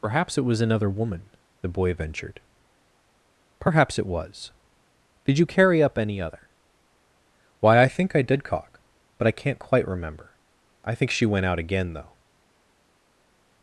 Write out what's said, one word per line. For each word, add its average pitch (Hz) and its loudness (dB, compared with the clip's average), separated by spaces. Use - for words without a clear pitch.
"Perhaps 127 -4
it 147 0
was 120 0
another 110 2
woman," 98 -6
the 92 -4
boy 90 0
ventured. - -10
"Perhaps 156 0
it 107 -2
was. 90 -8
Did 139 2
you 170 4
carry 180 4
up 139 2
any 104 -4
other?" - -10
"Why, 113 8
I 131 6
think 185 -4
I 147 4
did; 135 0
cock - -8
but 110 2
I 110 4
can't - -6
quite - 0
remember. 82 -10
I 113 -4
think 131 -2
she - 0
went 98 0
out 90 -2
again, 87 -4
though." 76 -16